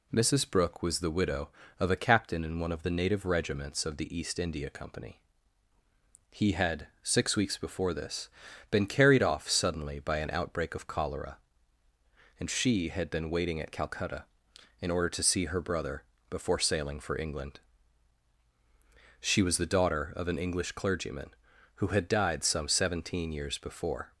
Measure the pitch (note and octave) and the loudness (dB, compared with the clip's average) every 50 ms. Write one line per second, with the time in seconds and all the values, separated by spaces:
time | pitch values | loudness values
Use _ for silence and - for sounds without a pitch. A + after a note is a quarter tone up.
0 | _ _ - A2 A2+ - - C#3 - - - F#2+ E2+ E2 - - - F2 E2 - | _ _ 2 2 4 4 2 2 0 2 4 4 4 4 0 -4 -2 -2 -2 0
1 | F2 E2 D#2 F#2 F2+ D2+ C#2+ C#2 C#2+ - _ - - - _ _ F#2+ F2 F#2+ - | -2 -2 0 0 0 0 0 -4 -6 -8 _ -20 -20 -20 _ _ 0 0 0 0
2 | - - A#2 A2 - - F2 E2 E2 D#2+ E2 E2 E2+ E2+ E2+ D#2+ - F2+ F2 F2 | 6 6 6 6 6 0 -4 -4 -2 -2 -2 -2 -2 -2 -2 -2 -2 -2 0 0
3 | F2+ F#2 G#2 G2 - F2+ F2 E2+ E2 - D#2 C#2+ C#2+ D2 D2+ - - D#2+ D2+ D2 | 2 0 0 0 0 0 0 0 0 -2 -6 -6 -6 -6 -6 -4 -4 -4 -4 -6
4 | D#2+ - - E2+ D#2+ - - - F2 E2+ D2+ D2 C#2 C#2 _ - - D#2 - - | -8 -6 -4 -6 -6 -4 -4 -4 -4 -4 -4 -6 -8 -8 _ -12 -14 -12 -12 -14
5 | A#1 - - _ _ _ _ _ _ _ _ _ _ _ _ _ _ _ _ _ | -14 -14 -16 _ _ _ _ _ _ _ _ _ _ _ _ _ _ _ _ _
6 | _ _ _ - _ _ - - A2 G#2 F2+ F2 F#2 E2+ D#2+ D2+ - - _ _ | _ _ _ -20 _ _ -4 2 2 2 4 2 0 0 0 -4 -8 -16 _ _
7 | _ - - B2 A#2+ - - A2 G2 F#2 - - - - - - F#2 F2+ E2 D2+ | _ 0 2 2 2 2 2 0 0 0 -2 -6 -8 -8 -2 -2 0 0 0 -2
8 | D2 - - - - - _ - - - - - - _ - G#2 G2+ - - - | -6 -6 -8 -10 -10 -12 _ -20 -20 -20 -20 -20 -4 _ 2 2 2 2 6 8
9 | C3+ C#3 C3+ B2 G#2 E2+ D2 D2 - - - - - F2+ D2+ D2+ D2 C#2+ C#2+ C#2+ | 10 10 10 8 6 4 2 0 -2 0 0 2 2 2 0 -2 -6 -6 -6 -6
10 | C#2 - D2+ D2+ D#2 D2+ - E2+ E2 - _ E2+ E2 - - D#2 - - - - | -2 -2 0 0 0 0 -2 -2 -2 -2 _ -2 -2 -2 -4 -10 -10 -6 -2 -2
11 | D#2 C#2+ D2 C2+ C#2 C#2+ D2 - _ _ _ _ _ _ _ _ _ _ _ _ | -2 -2 -2 -6 -8 -10 -12 -16 _ _ _ _ _ _ _ _ _ _ _ _
12 | _ _ _ - - - _ - F#2 F2 - - - C3 A#2 F#2+ E2 E2 - F#2 | _ _ _ -20 -20 -20 _ -8 -6 -4 -2 0 2 2 2 2 0 -2 -2 -4
13 | E2+ D#2 - D#2+ D#2+ D#2+ E2 E2+ F2 E2+ D#2+ D#2 D2+ - - - D#2 - - - | -4 -2 -2 -4 -2 0 0 0 0 0 -2 -4 -6 -8 -4 -6 -4 -4 -4 -6
14 | F#2 F2 - - - _ _ _ _ _ _ - - _ _ _ - F2 E2+ F2+ | -6 -6 -6 -10 -12 _ _ _ _ _ _ -20 -20 _ _ _ -2 0 2 2
15 | F2 E2+ - - E2+ - - F#2 F2+ D#2 F2+ F2+ D#2 - F2 D#2+ C#2+ C2+ C#2+ D2 | 2 0 0 2 2 2 2 2 0 0 -2 -4 -2 -2 -2 -2 -2 -4 -6 -8
16 | - _ _ _ _ _ - - - - E2+ D#2+ - - F2+ D#2 D2 D2+ C#2+ C#2+ | -12 _ _ _ _ _ -10 -6 0 0 0 2 2 0 0 0 -2 -4 -6 -8
17 | - - D2+ - D#2+ D#2 C#2+ D2 C#2 C#2 - - _ _ _ _ _ _ _ _ | -6 -4 -4 -4 -2 -4 -4 -6 -8 -10 -12 -18 _ _ _ _ _ _ _ _
18 | _ _ _ _ _ _ _ _ _ _ _ _ _ _ _ _ _ _ _ - | _ _ _ _ _ _ _ _ _ _ _ _ _ _ _ _ _ _ _ -20
19 | - - - _ - - - A2 F#2+ F2+ E2+ - E2+ D#2+ - F#2+ F2+ F2 D#2+ D2+ | -20 -20 -20 _ -2 2 4 4 4 4 2 0 0 2 4 4 4 4 2 0
20 | D2 D#2+ E2 F2 F2+ F2 F2 - F2+ F2+ F2 F2+ E2+ - - - - G2+ F#2+ E2 | -4 -6 -6 -4 -2 -2 -2 -2 -2 -2 -2 -2 -4 -4 -6 -4 -2 -2 -2 -2
21 | - - - C#2 - - - _ _ _ _ - - _ _ - G#2 F#2 G2 G#2 | -4 -8 -8 -10 -12 -12 -16 _ _ _ _ -20 -20 _ _ -4 -2 2 2 0
22 | F2 - G#2+ G#2+ G2 F2 D#2+ C#2+ - - - E2 D2 C#2 - - F#2+ F2+ F2 E2+ | 2 2 2 2 4 2 0 0 0 0 0 0 0 0 2 2 2 2 0 -2
23 | D#2+ - - F2+ E2 D#2+ D#2 D2 C#2+ C#2+ - - - C#2 - - - E2 B1+ - | -4 -4 -4 -4 -4 -4 -4 -6 -6 -6 -8 -8 -8 -12 -8 -4 -4 -4 -4 -4
24 | - - _ _ | -6 -12 _ _